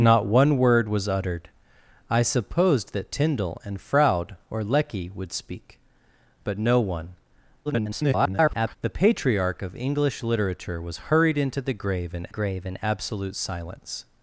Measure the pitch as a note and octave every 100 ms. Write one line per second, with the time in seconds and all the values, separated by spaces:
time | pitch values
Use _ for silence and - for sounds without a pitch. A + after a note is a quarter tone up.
0 | A#2 A2+ G#2 A#2 C#3+ C3+ B2+ A#2 A2 G#2
1 | G2 F#2+ F#2 E2+ - _ _ _ _ _
2 | _ A#2 A#2+ B2+ - - F#3 C3 - G#2
3 | F#2+ - D#3 B2+ F2+ - G2+ G2 - C#3+
4 | C#3+ F2+ F2 F2+ _ A2+ G2+ C#3 D3 G2
5 | F2 F#2+ F#2+ - - - - - _ _
6 | _ _ _ _ - G2 A2 B2 G2+ E2+
7 | E2+ - _ _ _ _ D3+ B2 G#2+ G#2+
8 | D3 - A2+ F#2+ G2+ A2+ A2+ - - -
9 | G3+ - C3+ G2+ F#2 F#2 F#2 G2+ C3 C#3+
10 | D3 - A#2 A2+ G2 F2+ - E2+ E2+ -
11 | - D#3+ E3 D3 C#3 C#3 C3 G#2+ G2 F#2
12 | E2+ F2 - - G2+ F#2+ F#2 F#2 G#2+ G#2+
13 | - G#2 F#2+ F#2+ - F2 E2+ F2+ - -
14 | - _